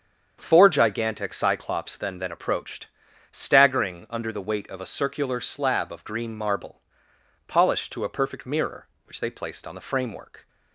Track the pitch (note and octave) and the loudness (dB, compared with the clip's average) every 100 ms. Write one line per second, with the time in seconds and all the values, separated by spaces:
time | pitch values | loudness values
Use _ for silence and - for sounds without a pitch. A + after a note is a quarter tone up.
0 | _ _ _ _ - E3 F#3+ C#3+ A#2 G#2+ | _ _ _ _ 6 8 8 8 2 2
1 | A2 A2 G2+ - G2+ G2 - F2 - - | -2 -2 -6 0 0 0 -2 -4 -4 -6
2 | G2+ F#2 F2+ E2+ - F#2+ - - - _ | -6 -4 -8 -6 -2 -2 -4 -14 -16 _
3 | _ - _ - - C#3 C#3 B2+ G2+ F2 | _ -20 _ -12 4 6 6 4 -2 -4
4 | G#2 A#2 A2 G#2 F#2+ G#2+ G2 F#2+ F#2 - | -6 -4 -2 -4 -2 -4 -4 -10 -8 -2
5 | C#3 C#3+ C3+ B2 - - C3+ A2+ F2 E2+ | -4 -2 -2 -2 -4 -2 0 0 -2 -8
6 | - A2 A#2 A2 G#2 G2+ - - _ _ | -8 -6 -6 -4 0 -2 -4 -16 _ _
7 | _ _ _ _ - F3 F3+ G#2+ - - | _ _ _ _ 0 4 4 2 -4 -6
8 | G#2 - C3+ C3 B2 D3+ G#2+ - - _ | -4 -2 -2 -4 -4 -2 -2 -6 -18 _
9 | _ - A#2 - E2+ - - F2+ - C3 | _ -6 -6 -6 -10 -8 -12 -12 -4 -2
10 | B2 F2+ - - _ _ _ | -2 -6 -14 -20 _ _ _